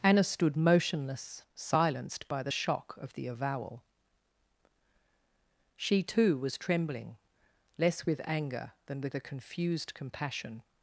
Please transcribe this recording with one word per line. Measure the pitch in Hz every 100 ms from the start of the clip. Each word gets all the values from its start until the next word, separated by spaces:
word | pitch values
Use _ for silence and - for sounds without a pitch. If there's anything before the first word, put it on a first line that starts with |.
Anna | 196 202
stood | 185 - 165 143
motionless, | 165 175 - 156 135 131 - - _
silenced | - - 160 160 123 127 - -
by | 139
the | 131
shock | - - 147 - -
of | 135
the | - 127
avowal. | 117 139 135 101 117 _ _ _ _ _ _ _ _ _ _ _ _ _ _ _ _ _ _ _
She | _ - 196
too | 180 - 220 139
was | 135 -
trembling, | - 170 160 123 113 113 _ _ _ _ _ -
less | 170 -
with | - 147
anger | - 156 147 127 - _ -
than | 139
with | 135
a | 135
confused | - 135 - - 170 165 -
compassion. | - 135 - 143 - 123 113 - _